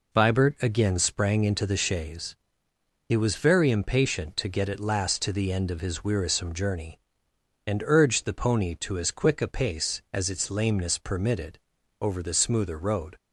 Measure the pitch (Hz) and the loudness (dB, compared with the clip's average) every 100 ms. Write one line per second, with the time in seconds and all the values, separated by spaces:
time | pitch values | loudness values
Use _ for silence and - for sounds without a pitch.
0 | _ 110 110 117 139 - 123 107 104 90 | _ 2 4 4 2 2 0 2 2 2
1 | - - 101 107 104 101 98 95 - 90 | 0 0 2 2 2 0 0 -2 -2 -4
2 | 78 82 - - _ _ _ _ _ _ | -6 -10 -12 -14 _ _ _ _ _ _
3 | _ 113 110 - 147 185 151 107 95 127 | _ 2 2 2 4 6 4 2 2 2
4 | 135 - 80 - 101 95 98 98 104 107 | 2 -2 -6 -6 -4 -2 -2 -2 -2 0
5 | 92 - - 98 95 92 92 85 92 82 | 0 -2 -2 -2 0 0 -2 -2 -4 -4
6 | 101 104 87 - 85 82 98 90 80 - | -2 -2 0 -2 -4 -4 -2 -4 -8 -16
7 | _ _ _ _ _ _ - 104 - 156 | _ _ _ _ _ _ -4 -4 4 6
8 | 147 - - - 123 117 90 82 - 92 | 6 2 -4 -2 0 2 0 -4 -6 -4
9 | - - 160 151 110 - 127 80 - - | -4 0 0 0 -4 -2 -2 -2 -6 -8
10 | _ 101 92 95 - 101 113 101 87 - | _ -4 -4 -4 -4 0 0 0 -2 -4
11 | - 95 104 113 - - _ _ _ _ | -4 -2 0 -2 -6 -14 _ _ _ _
12 | 107 92 87 80 - 117 92 78 95 104 | -4 -2 -4 -2 0 0 -2 -4 -2 -2
13 | 78 - _ | -6 -16 _